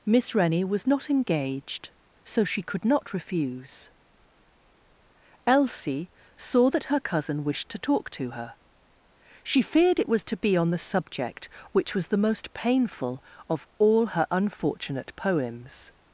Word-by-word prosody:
Miss 235 Hz, +3 st, +3 dB
Rennie 175 Hz, -3 st, +3 dB
was 205 Hz, +4 st, -2 dB
not 280 Hz, +2 st, +2 dB
engaged, 150 Hz, -, -1 dB, 0.3 s
so 225 Hz, -, +1 dB
she 205 Hz, +1 st, -1 dB
could 195 Hz, +2 st, -6 dB
not 280 Hz, +2 st, +2 dB
refuse. 145 Hz, -8 st, -5 dB, 1.5 s
Elsie 235 Hz, -, +2 dB, 0.3 s
saw 250 Hz, +1 st, +4 dB
that 310 Hz, -2 st, 0 dB
her 290 Hz, +1 st, +1 dB
cousin 150 Hz, -, -2 dB
wished 145 Hz, 0 st, -3 dB
to -, -, -5 dB
talk 285 Hz, -, 0 dB
to 130 Hz, -4 st, -5 dB
her; 115 Hz, 0 st, -10 dB, 0.9 s
she 270 Hz, -, +4 dB
feared 345 Hz, +6 st, +4 dB
it -, -, +1 dB
was 225 Hz, -3 st, +2 dB
to 225 Hz, -, -3 dB
be 200 Hz, -4 st, +3 dB
on 170 Hz, -1 st, +3 dB
the 175 Hz, -, 0 dB
subject -, -, -3 dB, 0.2 s
which 380 Hz, -, +2 dB
was 185 Hz, -5 st, -1 dB
the 210 Hz, 0 st, +2 dB
most 220 Hz, 0 st, 0 dB
painful 230 Hz, -, 0 dB, 0.3 s
of 160 Hz, -3 st, -3 dB
all 220 Hz, -1 st, +5 dB
her 160 Hz, -, +3 dB
unfortunate 170 Hz, -8 st, -2 dB
poems. 130 Hz, -8 st, -3 dB
190 Hz, 145 wpm, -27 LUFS, 150-245 Hz, 1.5 s, all